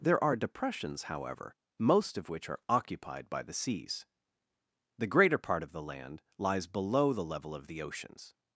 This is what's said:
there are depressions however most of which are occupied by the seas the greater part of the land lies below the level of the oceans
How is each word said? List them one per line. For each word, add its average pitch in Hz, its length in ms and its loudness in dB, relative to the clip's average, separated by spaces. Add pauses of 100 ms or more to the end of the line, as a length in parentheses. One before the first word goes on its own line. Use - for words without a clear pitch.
there - 220 4
are 143 120 4
depressions 104 680 -4
however - 520 -8 (220)
most 156 400 6
of 90 100 -6
which 80 220 -6
are 71 180 -6
occupied 76 640 -2
by 65 140 -4
the - 100 -12
seas - 540 -6 (880)
the 113 80 0
greater 156 320 6
part 87 240 0
of 76 120 -10
the 82 80 -4
land 73 420 -8 (160)
lies 95 260 2
below 104 480 2
the 98 120 -2
level 78 280 -6
of 71 140 -10
the 78 160 -6
oceans - 500 -12 (220)